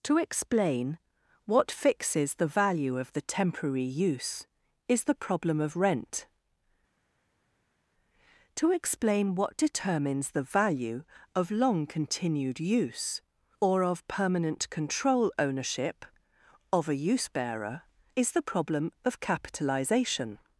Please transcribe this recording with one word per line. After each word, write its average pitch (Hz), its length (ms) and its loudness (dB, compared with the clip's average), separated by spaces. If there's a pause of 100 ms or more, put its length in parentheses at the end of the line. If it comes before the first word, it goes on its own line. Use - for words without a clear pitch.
To 294 140 4
explain 160 800 0 (480)
what 226 240 4
fixes - 680 0
the 170 120 0
value 156 500 0
of 127 160 -6
the 147 80 -2
temporary 139 680 -2
use 143 600 -2 (400)
is 240 160 2
the - 180 0
problem 165 400 0
of 151 140 -2
rent; 175 500 0 (2250)
to 330 160 4
explain 208 600 2
what 190 240 -2
determines 143 760 0
the 139 140 -2
value 139 580 0 (320)
of 180 160 0
long 208 340 2
continued 147 760 -2
use 180 600 -2 (380)
or 190 220 4
of 175 240 -2
permanent 180 640 0
control 233 680 0
ownership 135 680 -2 (680)
of 160 160 2
a 147 60 2
use 175 320 0
bearer 117 560 -4 (320)
is 247 160 0
the - 160 -2
problem 165 460 -2 (120)
of - 140 0
capitalization. 135 1200 -2 (200)